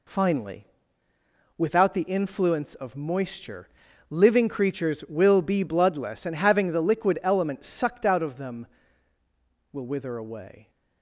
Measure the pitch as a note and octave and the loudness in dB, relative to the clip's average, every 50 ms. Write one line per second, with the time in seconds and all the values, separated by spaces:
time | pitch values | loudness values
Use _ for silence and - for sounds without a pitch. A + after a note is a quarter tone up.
0 | _ _ - G3 F#3+ F#3 D#3+ C3 G#2 G2+ G2 G2+ G#2 _ _ _ _ _ _ _ | _ _ -2 0 2 2 2 0 -4 -8 -12 -14 -16 _ _ _ _ _ _ _
1 | _ _ _ _ _ _ _ _ _ _ _ - E3 D3+ - F3 F#3+ F#3+ F#3+ F#3+ | _ _ _ _ _ _ _ _ _ _ _ -4 -4 0 4 4 4 4 2 -2
2 | D#3+ - F#3 G3 G3+ F#3+ - - F#3 F3 E3 D3+ D3 - - - C3+ A#2+ B2 C#3 | -4 -2 -2 -2 -2 -4 -2 0 0 2 2 0 -4 -8 -10 -12 -12 -12 -10 -10
3 | D3 D#3 F3 F#3+ F#3+ - - - - - G#2 F2+ F2+ _ _ _ _ _ _ _ | -6 -4 -2 -2 -2 -4 -6 -14 -14 -14 -14 -14 -16 _ _ _ _ _ _ _
4 | _ _ D3+ E3 F#3+ A#3 G#3+ A#3+ A#3 A3 - - G3+ G3 - - E3+ D#3+ D3+ - | _ _ 2 6 6 6 6 6 2 2 0 2 0 0 0 0 -2 -2 -2 -2
5 | - - D#3 D3+ F#3 G3+ G3+ F#3+ D#3+ D#3+ G3+ G3 F#3 C3+ D#3 E3+ F3+ F#3 D#3+ D3 | -8 -8 0 4 4 6 6 4 4 2 0 0 0 0 2 4 4 2 2 -2
6 | B2 G#2 A2 - - F3 E3 D3+ F#3 G#3 G#3 G3+ G3 F3+ D#3+ E3 D#3+ F#3+ A3 A3 | -6 -6 -8 -8 -8 -8 -4 2 2 4 4 4 2 0 -2 0 0 0 0 2
7 | - G3+ E3+ - - F#3 G3+ F#3+ E3+ D3+ C#3 - - - - - C4 A#3 - - | 0 0 0 0 0 0 0 2 0 -2 -4 -8 -12 -16 -6 -4 -4 -4 -2 0
8 | - G#3 F#3 F3 D#3+ D3 B2 B2+ C#3 B2+ A#2+ A#2 A2+ _ _ _ _ _ _ _ | 0 2 2 2 0 -4 -8 -10 -12 -10 -10 -12 -14 _ _ _ _ _ _ _
9 | _ _ _ _ _ _ _ _ _ _ _ _ _ _ - C#3+ B2+ A#2+ C#3+ C#3 | _ _ _ _ _ _ _ _ _ _ _ _ _ _ -12 -10 -8 -6 -6 -6
10 | A#2+ C3 A#2+ A#2 A2 A2 A2+ G#2+ F#2 G2 - G#2 G#2 _ _ _ _ _ _ _ | -6 -8 -8 -8 -10 -10 -12 -12 -14 -16 -20 -20 _ _ _ _ _ _ _ _